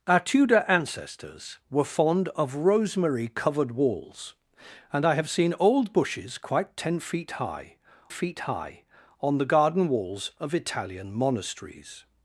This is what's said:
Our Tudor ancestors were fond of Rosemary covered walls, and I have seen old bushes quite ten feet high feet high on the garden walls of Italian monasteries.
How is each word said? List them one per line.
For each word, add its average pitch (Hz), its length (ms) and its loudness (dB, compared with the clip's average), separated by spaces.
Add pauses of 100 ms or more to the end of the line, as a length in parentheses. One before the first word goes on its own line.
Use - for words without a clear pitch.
Our 180 120 6
Tudor 233 480 4
ancestors - 920 -2 (100)
were 139 140 2
fond 170 460 2
of 139 260 -4
Rosemary 170 720 2
covered 143 460 -2
walls, 113 600 -2 (580)
and 143 140 0
I 160 80 4
have 156 160 0
seen 170 300 2
old 226 340 2
bushes - 460 -2
quite - 360 -2
ten 170 240 -4
feet - 340 -8
high 78 440 -8 (320)
feet - 320 -6
high 85 420 -8 (360)
on 143 180 0
the 127 80 0
garden 160 420 4
walls 101 520 -4
of 147 120 -6
Italian 98 600 -6
monasteries. 101 920 -4 (180)